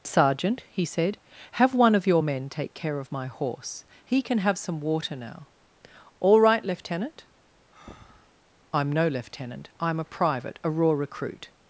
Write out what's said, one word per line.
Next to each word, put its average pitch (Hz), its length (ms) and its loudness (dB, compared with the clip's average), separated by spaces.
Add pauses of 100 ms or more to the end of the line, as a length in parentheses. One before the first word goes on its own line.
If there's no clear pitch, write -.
"Sergeant," 160 640 2
he - 160 -4
said, 170 360 -2 (320)
"have 254 240 2
one 233 180 6
of 196 140 2
your 170 160 4
men 139 280 -4
take - 240 -6
care 147 280 -4
of 135 100 -12
my 131 160 -6
horse. - 560 -8 (220)
He 262 180 0
can 247 140 -2
have 190 200 2
some 170 220 -8
water 156 380 -4
now." 123 320 -14 (720)
"All 208 200 6
right, 220 240 4
Lieutenant." 185 640 -6 (1500)
"I'm 143 200 0
no 160 160 2
Lieutenant 131 600 -8 (120)
I'm 165 180 -2
a 160 60 -6
private, 135 580 -4
a 160 80 -2
raw 160 220 2
recruit." - 580 -6 (180)